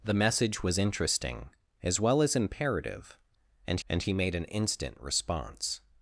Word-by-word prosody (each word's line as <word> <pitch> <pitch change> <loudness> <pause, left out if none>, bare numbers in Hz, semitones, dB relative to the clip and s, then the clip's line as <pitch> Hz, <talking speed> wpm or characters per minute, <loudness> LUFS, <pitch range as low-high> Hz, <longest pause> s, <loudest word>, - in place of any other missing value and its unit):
The 105 -1 0
message 110 +1 +3
was 90 0 +2
interesting 100 -10 0 0.3
as 90 +2 +2
well 125 +7 +5
as 145 -1 +4
imperative, 110 -7 -3 0.5
and 90 +1 0
and 85 +2 0
he 100 - -1
made 95 -1 0
an 85 -2 -3
instant 105 +3 -2
response. - - -2
105 Hz, 150 wpm, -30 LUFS, 90-110 Hz, 0.5 s, well